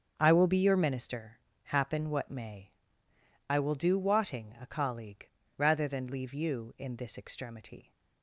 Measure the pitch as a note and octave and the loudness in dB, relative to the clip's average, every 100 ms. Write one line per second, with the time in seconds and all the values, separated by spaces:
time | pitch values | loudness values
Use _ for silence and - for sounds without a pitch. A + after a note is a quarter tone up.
0 | _ - D#3 E3 F3+ F#3 G3 F#3+ D#3 B2+ | _ 2 6 8 6 4 4 4 2 0
1 | - A#2+ A2 - _ _ - D3 C3 D#3 | -2 -4 -10 -20 _ _ -2 0 0 -2
2 | D#3 D3 - C3+ A2 G2+ F#2+ _ _ _ | -2 -2 -4 -8 -10 -12 -16 _ _ _
3 | _ _ _ _ - C#3+ C#3+ D3 F3 F#3+ | _ _ _ _ -2 0 0 0 2 2
4 | F#3 G#3+ G#3 B2 A2 A2 C3 - C#3 A#2 | 2 2 0 -8 -10 -14 -10 -2 -2 -2
5 | A2 G2+ - _ _ - D3 D#3 D3 C3 | -10 -14 -20 _ _ 0 2 2 0 -2
6 | B2+ C3+ B2+ C#3 E3 B2+ A2+ - C3 A#2+ | -4 -6 -6 -4 -2 -4 -6 -8 -8 -6
7 | A#2+ - - - B2 A2+ - - - _ | -4 -4 -4 -8 -8 -10 -14 -16 -20 _
8 | _ _ | _ _